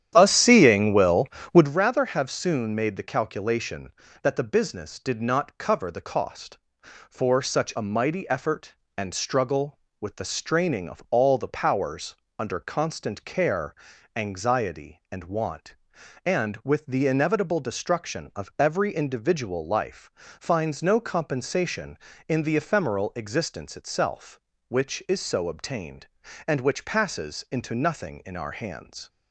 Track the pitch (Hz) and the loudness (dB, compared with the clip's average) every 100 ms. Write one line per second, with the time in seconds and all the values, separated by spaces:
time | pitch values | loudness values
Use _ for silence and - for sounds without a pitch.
0 | _ 165 196 - - 240 139 101 107 101 | _ 8 8 6 8 10 10 8 6 6
1 | 90 87 139 - - 175 143 151 214 269 | 6 4 2 -8 6 6 6 2 2 2
2 | 262 165 131 - 180 147 113 107 110 98 | 0 -2 -4 -4 -2 0 -2 -2 -2 -4
3 | - 135 110 - 104 117 - 73 65 _ | -4 -4 -2 -4 -2 -2 -2 -10 -14 _
4 | - - 139 139 113 214 202 92 76 - | -20 -4 -2 -2 0 0 0 -8 -14 -8
5 | - 117 117 131 - _ - 202 90 90 | -6 -4 0 0 -2 _ -2 0 -2 -8
6 | - 151 - - - - _ _ - - | -4 -4 -4 -8 -20 -20 _ _ -20 -20
7 | - - 127 127 123 147 - 127 101 107 | -20 -2 2 2 2 -2 -2 -4 -2 0
8 | 135 180 - 131 156 156 - _ _ - | 0 -4 -4 -4 -2 -6 -8 _ _ -8
9 | 95 - - 135 127 139 143 _ _ _ | -8 -6 -2 0 0 -2 -4 _ _ _
10 | 104 - - - - 160 180 113 85 - | -12 -8 -8 -8 -2 0 2 -2 -6 -12
11 | - 117 135 127 95 - 160 110 78 82 | 0 4 4 2 -2 -2 0 0 -2 -6
12 | - - _ - 110 90 - - 160 - | -14 -16 _ -8 -6 -6 -6 -4 -4 -4
13 | 123 101 - - 165 92 73 _ - - | -8 -8 -8 -2 0 0 -4 _ -20 -20
14 | _ 113 104 92 113 127 101 76 76 - | _ -6 -6 -2 0 0 0 -6 -16 -20
15 | _ 92 85 104 104 80 - - _ - | _ -12 -6 -4 -4 -8 -18 -20 _ -20
16 | - - 175 175 107 110 135 147 - 131 | -20 -6 -2 0 -2 -6 -2 -2 -2 0
17 | 139 131 147 202 175 170 127 - - 170 | 2 2 2 0 0 -2 -4 -8 -2 -2
18 | - 90 73 - 98 - 147 170 202 165 | -2 -12 -10 -10 -10 0 0 2 -2 -2
19 | 147 123 120 170 110 87 80 104 67 - | -4 -2 0 0 -2 -6 -2 -2 -2 -12
20 | - _ - - - 165 160 143 170 220 | -20 _ -20 -14 0 0 0 -2 0 0
21 | 226 175 156 131 - 180 180 - 71 - | 0 -4 -2 -6 -2 -4 -2 -6 -12 -16
22 | - - - 160 151 151 - 208 147 101 | -20 -20 -2 -2 0 -2 2 0 2 -2
23 | 104 120 104 131 156 - 71 - - - | -2 -6 -4 -4 -4 -10 -14 -14 -8 -2
24 | 127 - - - _ _ _ 123 139 - | -2 -4 -18 -20 _ _ _ -2 -2 -6
25 | - 190 - 104 85 78 - 127 78 67 | -4 -4 -2 -2 -4 -8 -10 -10 -10 -16
26 | - _ - - - 147 131 - - 214 | -20 _ -20 -12 -2 0 0 -2 -4 -2
27 | 202 - 76 - - 127 - 117 165 156 | -2 -4 -8 -10 -6 -6 -4 -2 -2 -4
28 | 85 71 95 90 73 - 110 69 - - | -12 -12 -12 -8 -8 -8 -10 -12 -16 -18
29 | - _ _ | -18 _ _